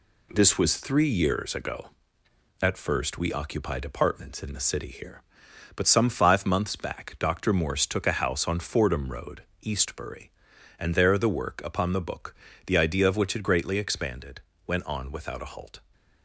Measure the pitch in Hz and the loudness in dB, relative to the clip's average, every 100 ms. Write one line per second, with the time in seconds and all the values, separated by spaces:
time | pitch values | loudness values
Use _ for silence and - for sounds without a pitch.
0 | _ _ _ 104 101 - 80 - - 139 | _ _ _ 4 4 4 0 0 0 2
1 | 156 98 73 58 - - - - - _ | 2 2 2 0 -4 -6 -6 -10 -12 _
2 | _ _ _ _ _ _ 92 - - 69 | _ _ _ _ _ _ -2 -2 -2 0
3 | 71 - 87 69 71 76 71 67 69 - | -2 -2 -2 -2 -4 -6 -6 -6 -6 0
4 | 87 - - - 71 69 - 76 64 - | 0 0 -10 -10 -10 -4 -4 -4 -6 -12
5 | 87 - _ _ - - - - 98 117 | -14 -16 _ _ -20 -20 -18 -2 4 4
6 | 120 - 87 95 - 92 110 - 71 - | 4 6 6 6 4 0 0 -6 -8 -8
7 | - - 80 78 - 95 78 71 - 98 | -12 -4 -2 0 0 2 0 0 -2 0
8 | 92 80 64 67 - 85 - 117 104 80 | -2 0 -2 -2 -2 -2 0 4 4 4
9 | 65 60 60 - - _ 107 101 - - | -2 -8 -10 -16 -20 _ -6 -2 -2 -4
10 | - - - _ _ - - - 85 85 | -12 -12 -18 _ _ -20 -20 -6 -2 4
11 | 92 98 113 76 62 - - - 90 92 | 6 6 2 0 -4 -8 -6 -2 0 0
12 | 80 - - _ - - - 87 80 95 | -4 -10 -14 _ -20 -18 0 2 4 4
13 | 95 95 101 110 95 87 - 98 101 - | 4 4 0 0 2 2 2 -4 -4 -4
14 | 73 62 67 65 _ _ - 90 76 71 | -6 -6 -14 -16 _ _ -4 -4 -2 -6
15 | 67 73 71 64 67 - - - _ _ | -6 -8 -8 -10 -10 -12 -16 -20 _ _
16 | _ _ | _ _